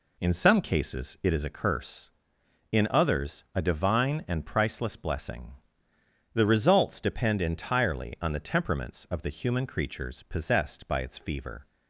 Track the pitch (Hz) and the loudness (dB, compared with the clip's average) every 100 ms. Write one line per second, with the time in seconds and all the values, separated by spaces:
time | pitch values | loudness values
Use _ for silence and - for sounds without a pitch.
0 | _ _ 87 87 180 220 - 82 - 65 | _ _ 0 4 6 4 2 0 0 -4
1 | 67 - 92 80 71 - 104 71 - - | -6 -2 0 2 -2 -2 -2 -2 -6 -12
2 | - _ _ _ _ _ _ 110 107 131 | -14 _ _ _ _ _ _ 0 4 4
3 | 165 80 69 - _ 95 85 78 95 113 | 4 2 -2 -8 _ -2 0 2 2 2
4 | 131 151 - 82 - 110 107 - 113 - | 2 -2 -2 -4 0 0 0 0 -4 -4
5 | 82 67 - 58 60 67 _ _ _ _ | -4 -4 -4 -8 -12 -16 _ _ _ _
6 | _ _ _ 113 107 110 120 196 131 - | _ _ _ 2 4 6 6 6 4 -2
7 | - - 117 104 82 82 - 127 110 67 | -4 0 0 2 0 -2 -2 0 2 0
8 | 64 - 82 76 - 165 - 76 60 - | -6 -4 -2 -2 -2 -2 0 -4 -4 -10
9 | - 82 76 - 123 123 131 - 69 - | -8 -6 -6 -4 -2 -2 -4 -4 -4 -4
10 | 64 - - 90 - 113 76 - - 69 | -8 -10 -6 -6 2 0 0 -8 -4 -4
11 | 65 - - 71 64 57 - _ | -4 -8 -6 -6 -8 -14 -18 _